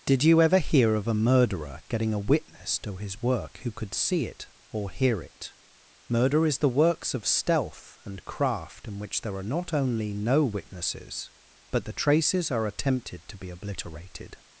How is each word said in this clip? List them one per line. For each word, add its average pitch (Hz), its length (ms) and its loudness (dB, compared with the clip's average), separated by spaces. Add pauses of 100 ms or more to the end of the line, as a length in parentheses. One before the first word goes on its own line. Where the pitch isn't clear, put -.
Did 135 200 4
you 160 180 8
ever 165 160 6
hear 120 380 4
of 104 120 0
a 117 60 2
murderer 107 760 2
getting 110 240 0
a 107 80 0
witness - 600 0
to 101 180 -8
his 101 240 -8
work 117 360 -2
who 120 140 -6
could - 220 -8
see 160 320 -2
it - 240 -12 (220)
or 104 180 -2
hear 120 320 0
it? - 320 -14 (560)
Murder 131 360 4
is 151 120 0
the 147 100 2
works 151 460 2
of 117 120 -6
stealth - 760 -2
and 98 220 -10
craft 113 600 -4
in 104 100 -8
which 101 240 -6
there 101 140 -6
are 95 80 -6
not 147 300 -4
only 117 400 0
no 113 300 2
witnesses, - 840 -6 (400)
but 113 160 -2
the - 80 -8
traces 160 560 2
are 113 160 0
attempted 120 600 -2
to - 100 -14
be 92 140 -8
obliterated. 87 840 -10 (240)